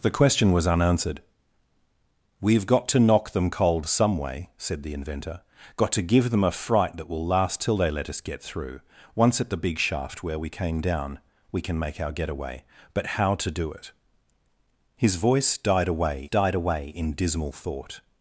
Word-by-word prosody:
The - - +2
question 135 -8 +5
was 90 -1 +3
unanswered. 85 0 +2 1.2
"We've 105 0 +3
got 125 0 +3
to 130 - +5
knock 110 -2 +5
them 90 -3 0
cold 85 -4 +1
some 105 +2 +3
way," 70 -3 -7
said 70 - -5
the 75 - -8
inventor. 70 0 -9 0.3
"Got - - +1
to 85 - 0
give 125 -1 +6
them 100 -4 +3
a 90 - +2
fright - - +1
that 80 0 -11
will 80 0 -5
last 95 +1 +1
till 110 -2 +1
they 90 -4 +2
let 75 -1 -5
us - - -6
get - - -9
through. 65 +1 -9 0.4
Once 115 +1 +5
at - - -3
the 95 - -3
big 85 -4 -3
shaft - - -2
where 80 -3 -4
we 80 0 -6
came 80 -1 -4
down, 75 -6 -3 0.3
we - - -3
can 80 - -5
make 75 -1 -5
our 75 -2 -4
getaway. 70 -5 -7 0.3
But - - -2
how 95 +1 +2
to - - -3
do 80 -4 -5
it..." - - -16 1.0
His 100 -6 +2
voice 130 +6 +3
died 95 -3 +2
away 75 -5 -2
died 95 +4 +1
away 80 -5 -2
in 80 -3 -4
dismal 80 -2 -2
thought. 70 - -10
85 Hz, 190 wpm, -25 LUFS, 75-100 Hz, 1.2 s, give